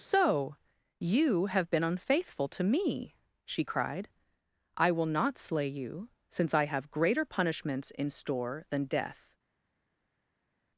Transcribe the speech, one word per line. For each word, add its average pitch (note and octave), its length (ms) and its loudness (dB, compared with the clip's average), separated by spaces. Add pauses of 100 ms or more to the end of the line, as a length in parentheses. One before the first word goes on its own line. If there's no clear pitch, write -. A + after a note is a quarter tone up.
'So! E3+ 540 2 (440)
you G3 460 2
have F#3 240 0
been D#3+ 140 2
unfaithful F3 640 -2
to - 160 -4
me!' A#3 500 0 (320)
she - 180 -4
cried. C#3 460 -4 (680)
'I F3 180 4
will E3 120 0
not D#3+ 320 0
slay D3 320 -2
you, C#3+ 400 -8 (220)
since E3 240 0
I D3+ 180 2
have C3+ 180 -2
greater G#3 360 2
punishments D#3 720 -2
in C#3+ 140 -2
store C3 580 -4
than C#3+ 140 0
death... - 500 -4 (1400)